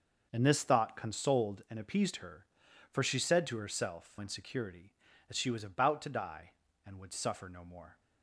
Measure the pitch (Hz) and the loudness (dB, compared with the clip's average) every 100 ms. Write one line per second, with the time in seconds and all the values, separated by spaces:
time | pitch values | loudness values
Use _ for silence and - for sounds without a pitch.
0 | _ _ _ 117 135 147 - 123 110 - | _ _ _ 4 6 6 6 4 4 -4
1 | 113 - - 135 104 98 - 110 107 196 | -8 -2 2 4 2 -4 -10 -10 -2 0
2 | 190 - 87 78 _ _ _ - - - | 0 -2 -14 -18 _ _ _ -20 -4 0
3 | 131 131 - 170 151 117 101 - 107 85 | 0 0 4 4 4 -6 -6 -4 -4 -6
4 | - - 101 - - 131 104 87 92 _ | -14 -12 -10 -10 -6 -6 -6 -10 -20 _
5 | _ _ _ - 131 113 101 92 135 147 | _ _ _ -4 -2 -2 -4 2 2 2
6 | 151 117 92 78 82 _ _ _ 101 95 | -4 -6 -6 -12 -18 _ _ _ -16 -14
7 | 95 - 120 104 92 90 87 87 80 _ | -12 -4 -4 -4 -10 -14 -16 -16 -18 _
8 | _ _ | _ _